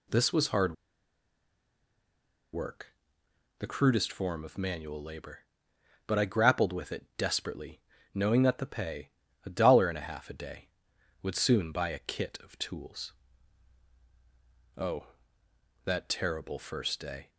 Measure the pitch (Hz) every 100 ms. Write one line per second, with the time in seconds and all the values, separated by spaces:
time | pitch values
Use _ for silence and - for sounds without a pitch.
0 | _ 117 - 165 135 104 95 80 _ _
1 | _ _ _ _ _ _ _ _ _ _
2 | _ _ _ _ _ 82 76 - - _
3 | _ _ _ _ _ _ - - 139 113
4 | - - 92 82 80 - 95 85 78 76
5 | 78 80 - - _ _ _ _ _ _
6 | - 104 104 110 117 127 101 90 87 -
7 | - - 95 - - - 76 - _ _
8 | _ 98 104 120 131 - 135 - 85 73
9 | 69 _ _ _ 98 90 113 127 90 80
10 | 73 76 - 76 71 71 _ _ _ _
11 | _ _ 98 - - 117 82 82 85 76
12 | - - 101 - - - - 80 71 -
13 | - _ _ - _ _ - - _ _
14 | _ _ _ _ _ _ _ - 90 78
15 | - - _ _ _ _ _ _ - 87
16 | - - 90 80 78 73 - 76 - -
17 | 73 67 -